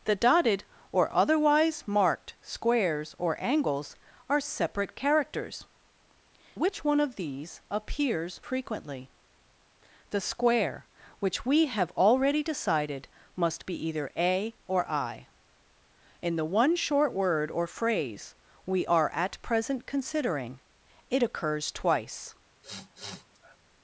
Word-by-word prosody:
The 210 - +3
dotted 235 - +4 0.3
or - - +2
otherwise 310 0 +4
marked 205 -5 +1
squares 175 -11 0
or 170 -3 -1
angles 245 - 0 0.3
are 290 +1 +4
separate 200 - -3
characters. 290 +1 0 0.9
Which 375 -2 -1
one 295 0 +3
of 290 -5 0
these 155 -2 -7
appears 210 - -2
frequently? 150 - -6 1.0
The 205 - 0
square, 240 +4 +1 0.3
which 195 +1 -2
we 305 +5 +5
have 195 - -1
already 265 +8 +4
decided 150 - -2 0.3
must 170 -2 -1
be 175 -3 -5
either 155 -4 -3
a 185 +6 +1
or 185 -2 0
i. - - -3 0.9
In 170 -1 -2
the 160 - 0
one 235 - +3
short 295 -4 +2
word 170 -6 0
or 170 0 -1
phrase 170 - -3 0.3
we 185 -1 0
are 165 -3 +4
at 180 +3 -2
present 235 +3 -1
considering, 215 - -3 0.5
it 260 0 +2
occurs 150 -9 -1
twice. - - -2
205 Hz, 115 wpm, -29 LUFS, 165-275 Hz, 1.0 s, we